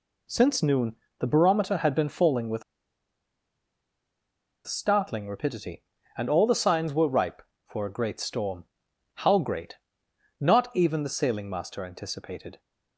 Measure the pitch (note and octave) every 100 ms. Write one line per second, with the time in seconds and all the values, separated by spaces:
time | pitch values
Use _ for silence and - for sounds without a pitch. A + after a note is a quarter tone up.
0 | _ _ _ - C4+ - D3 C3+ A#2 -
1 | _ _ B2+ D3+ F3 G#3 G3 F#3 D3+ C#3+
2 | D3 - E3+ B2+ A#2 A2+ - _ _ _
3 | _ _ _ _ _ _ _ _ _ _
4 | _ _ _ _ _ _ - - - G#3
5 | F#3+ A2+ G2+ G2+ C#3+ A#2 F#2+ - _ _
6 | _ - B2 D3+ A3 C#4+ G3+ D#3+ E3 C#3+
7 | D#3 B2+ F2 - _ _ _ A2 G2+ G2+
8 | A2+ - - A#2+ G#2 F2+ - _ _ _
9 | _ - F3 G3+ B2 E2+ - - _ _
10 | _ _ _ _ C#3+ A3+ A#3+ F3+ E3+ D3+
11 | C#3+ - C#3 G#2 G2+ F#2 - - F2+ F2+
12 | F#2+ - - F2+ F#2 - _ _ _